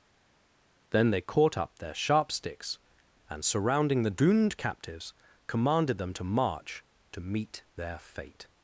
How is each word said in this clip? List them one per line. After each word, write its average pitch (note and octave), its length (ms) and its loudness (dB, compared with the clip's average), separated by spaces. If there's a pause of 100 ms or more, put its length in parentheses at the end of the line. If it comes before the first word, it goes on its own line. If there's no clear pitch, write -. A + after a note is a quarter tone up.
(920)
Then A2+ 200 6
they F#2+ 100 2
caught D3+ 360 2
up - 220 -6
their D#2 160 -10
sharp D3+ 360 2
sticks - 480 -8 (500)
and, D#2 160 -10
surrounding C3 580 2
the G#2+ 80 2
doomed G3+ 460 4
captives, - 560 -8 (340)
commanded C3+ 520 2
them F#2 160 -4
to F#2 100 -8
march F#2+ 600 -2 (280)
to - 100 -12
meet G#2 420 -6 (120)
their E2+ 220 -8
fate. - 500 -16 (160)